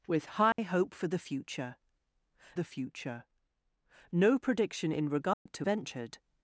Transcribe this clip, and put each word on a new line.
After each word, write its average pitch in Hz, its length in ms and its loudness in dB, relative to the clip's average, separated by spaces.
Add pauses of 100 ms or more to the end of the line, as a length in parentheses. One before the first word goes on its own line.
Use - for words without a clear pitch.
With 165 340 0
high 226 220 4
hope 180 320 0
for - 120 -4
the 170 120 -2
future 135 580 -8 (760)
the 175 120 -4
future, 127 600 -8 (840)
no 208 280 6
prediction 202 520 0
in 151 200 2
regard 147 440 -2
to 151 140 -4
ventured. 160 580 -4 (240)